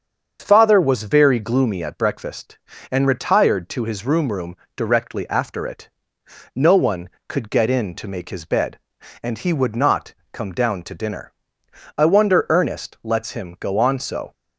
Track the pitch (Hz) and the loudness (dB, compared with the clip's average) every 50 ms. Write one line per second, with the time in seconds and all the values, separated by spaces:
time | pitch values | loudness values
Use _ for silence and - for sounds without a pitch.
0 | _ _ _ _ _ _ _ _ - - 202 214 226 202 214 196 160 131 131 110 | _ _ _ _ _ _ _ _ 2 4 6 6 6 6 4 4 4 2 0 -2
1 | 107 107 147 147 147 139 131 117 104 107 120 131 135 117 101 90 82 76 - _ | -2 2 4 4 6 6 4 2 0 0 0 2 2 0 0 -2 -6 -8 -4 _
2 | 113 107 104 - - 76 - - - _ - _ _ _ - - - - 127 135 | -2 -2 -2 -4 -10 -10 -10 -10 -18 _ -20 _ _ _ -20 -20 -10 -4 -2 0
3 | 139 135 127 - - - 185 208 202 135 107 95 87 _ - 131 113 110 110 95 | 2 0 0 -2 0 2 2 4 4 4 2 0 -4 _ -6 -4 -4 -2 -4 -4
4 | 92 127 151 170 156 123 104 95 87 87 90 _ _ _ _ - 117 104 117 117 | -2 0 0 0 0 0 -2 -4 -6 -8 -10 _ _ _ _ -6 0 2 0 0
5 | - - - 104 92 - - 120 135 - - 98 78 60 - - - _ _ _ | 0 -2 -6 -6 -4 0 -2 -2 -2 -2 -6 -6 -6 -6 -8 -10 -18 _ _ _
6 | _ _ _ _ _ _ - - - - _ 131 139 165 190 190 143 113 95 87 | _ _ _ _ _ _ -20 -20 -20 -12 _ 2 4 4 4 4 2 0 -2 -4
7 | 90 - _ _ _ _ - 139 113 104 - 123 110 110 127 127 110 92 87 - | -8 -14 _ _ _ _ -6 -6 -6 0 0 0 2 2 0 -2 -2 -4 -6 -10
8 | - 101 95 90 85 - - 87 80 _ 127 110 82 64 - _ _ _ _ _ | -10 -8 -8 -8 -8 -8 -10 -12 -4 _ -2 -2 -2 -2 -6 _ _ _ _ _
9 | - - - - - 120 113 - - 175 165 139 131 120 104 117 139 143 107 82 | -20 -20 -18 -8 -6 -6 -6 -4 -4 -4 0 0 -2 -2 0 0 2 2 0 0
10 | - - _ _ _ _ - - 113 98 92 120 120 117 101 90 87 - 92 85 | -4 -12 _ _ _ _ -10 -10 -8 -6 -2 -2 -2 -2 -2 -6 -8 -12 -10 -6
11 | 110 107 101 - - - _ _ _ _ _ _ _ _ _ - - - _ - | -6 -6 -6 -8 -12 -14 _ _ _ _ _ _ _ _ _ -20 -20 -12 _ 2
12 | 151 165 185 208 214 202 190 170 - - 156 180 175 110 80 - - - - _ | 2 4 6 4 4 4 2 2 2 2 2 2 2 0 -4 -8 -10 -16 -18 _
13 | _ 110 113 113 - - - 120 98 87 85 _ - 101 98 104 117 131 135 127 | _ -2 -2 -2 -2 -6 -8 -8 -8 -10 -12 _ -6 -2 0 0 0 0 0 -2
14 | - - 98 - 50 - _ _ _ _ _ | -6 -6 -8 -8 -8 -10 _ _ _ _ _